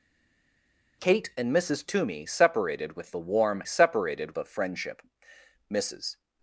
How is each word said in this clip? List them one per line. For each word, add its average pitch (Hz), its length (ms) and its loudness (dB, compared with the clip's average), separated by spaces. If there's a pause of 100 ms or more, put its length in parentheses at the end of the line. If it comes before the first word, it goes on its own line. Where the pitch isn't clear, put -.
(1000)
Kate 214 380 2
and 120 120 -2
Missus 147 320 0
Toomey 92 440 -4
separated 80 680 2
with - 180 -12
the 90 80 -6
warm 98 440 0
separated 80 720 2
of 78 120 -6
friendship. 92 540 -6 (680)
Missus. - 500 -6 (240)